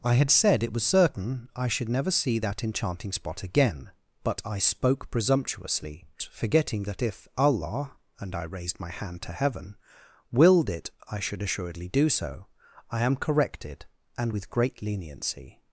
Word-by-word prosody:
I 120 0 +3
had 140 +2 +5
said 205 - +7
it 115 - -3
was 115 -2 0
certain 130 - +2
I 125 0 -2
should 115 0 -1
never 135 +8 0
see 135 -11 +2
that 110 +2 -4
enchanting 100 -3 -4
spot 100 0 -5
again, 95 - +1 0.3
but - - -2
I 105 -1 -5
spoke 130 +7 +2
presumptuously, 115 - -1
forgetting 115 -3 0
that 100 +4 -5
if 110 -4 -4
Allah" 135 - 0 0.2
(and 95 -2 -8
I 90 - -4
raised 90 0 -5
my 90 -3 -8
hand 90 -1 -8
to - - -8
Heaven) 100 -3 -3 0.6
"willed 165 +6 +7
it 85 - -6 0.2
I 105 - -4
should 105 +1 -4
assuredly 90 -3 -4
do 140 +11 +3
so. - - -1 0.4
I 115 0 -2
am 130 +3 +3
corrected, 140 - -2 0.3
and 120 -2 -2
with 105 -2 -6
great 120 +2 -1
leniency." 85 -11 -6
110 Hz, 165 wpm, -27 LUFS, 95-130 Hz, 0.6 s, said